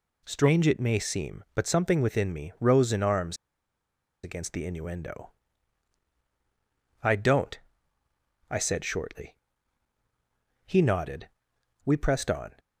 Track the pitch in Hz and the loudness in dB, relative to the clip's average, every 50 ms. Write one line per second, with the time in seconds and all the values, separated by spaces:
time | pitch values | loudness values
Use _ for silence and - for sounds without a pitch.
0 | _ _ _ _ _ - - - 143 139 156 170 160 156 - - 123 117 113 101 | _ _ _ _ _ -14 0 2 4 4 6 4 4 4 2 2 0 0 0 0
1 | - - - 98 76 62 50 52 - _ _ - - - - 170 180 - 180 160 | -2 -4 -6 -6 -6 -6 -10 -14 -18 _ _ -4 -2 2 0 0 2 2 2 2
2 | 127 113 - 110 101 95 87 76 73 80 - _ 117 120 127 135 127 113 113 98 | 2 2 2 0 0 0 -2 -6 -8 -10 -8 _ 4 6 6 6 4 4 2 0
3 | 101 101 101 95 87 85 85 - _ _ _ _ _ _ _ _ _ _ _ _ | 2 2 2 0 -2 -6 -8 -12 _ _ _ _ _ _ _ _ _ _ _ _
4 | _ _ _ _ - 87 - 87 82 - - 87 78 90 87 80 78 85 87 87 | _ _ _ _ -14 -12 -10 -10 -10 -8 -6 -6 -6 -6 -6 -6 -6 -8 -8 -8
5 | 80 - - - - - _ _ _ _ _ _ _ _ _ _ _ _ _ _ | -8 -10 -12 -12 -14 -18 _ _ _ _ _ _ _ _ _ _ _ _ _ _
6 | _ _ _ _ _ _ _ _ _ _ _ _ _ _ _ _ _ _ _ _ | _ _ _ _ _ _ _ _ _ _ _ _ _ _ _ _ _ _ _ _
7 | - 110 110 101 107 139 139 139 - - - - _ _ _ _ _ _ _ _ | 0 0 0 2 4 2 4 2 2 -4 -10 -20 _ _ _ _ _ _ _ _
8 | _ _ _ _ _ _ _ _ _ _ - 104 - - 95 82 - - - 90 | _ _ _ _ _ _ _ _ _ _ -4 -4 -2 -2 -2 -4 -4 -6 -6 -6
9 | - - - - - - _ _ _ _ _ _ _ _ _ _ _ _ _ _ | -6 -6 -12 -14 -16 -16 _ _ _ _ _ _ _ _ _ _ _ _ _ _
10 | _ _ _ _ _ _ _ _ _ _ _ _ _ - - 185 170 123 98 90 | _ _ _ _ _ _ _ _ _ _ _ _ _ 2 2 4 4 4 2 0
11 | 80 - 69 78 - _ _ _ _ _ _ _ _ _ _ _ _ 135 147 147 | -2 -6 -10 -12 -14 _ _ _ _ _ _ _ _ _ _ _ _ 0 0 0
12 | - - 135 127 - - 87 69 60 52 - _ _ _ _ _ | 2 0 0 0 0 -4 -4 -4 -6 -14 -16 _ _ _ _ _